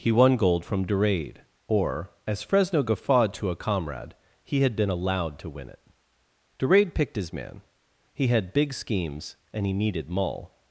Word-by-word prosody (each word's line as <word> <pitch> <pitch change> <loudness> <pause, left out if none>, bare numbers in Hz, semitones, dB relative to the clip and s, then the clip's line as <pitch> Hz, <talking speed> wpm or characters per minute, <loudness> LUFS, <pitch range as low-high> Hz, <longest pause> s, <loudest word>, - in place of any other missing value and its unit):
He 115 - +2
won 130 +3 +7
gold 90 -7 +2
from 95 -2 -2
Durade, 100 -8 0 0.3
or, 90 +4 0 0.2
as 105 -1 -3
Fresno 190 -5 +3
guffawed 115 -2 +2
to 100 -5 -2
a - - -4
comrade, 95 -9 -4 0.3
he 140 - -1
had 130 -5 +2
been 105 -1 +1
allowed 90 -4 -2
to 80 - -10
win 70 -4 -12
it. - - -19 0.8
Durade 190 +7 +4
picked 150 -7 -1
his 90 -5 -4
man. - - -10 0.5
He 135 - -1
had 115 -7 +1
big 145 +2 +1
schemes 85 - -4 0.2
and 105 - -3
he 100 -1 -1
needed 95 -7 -2
Mull. 95 +1 -4
100 Hz, 175 wpm, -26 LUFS, 90-125 Hz, 0.8 s, won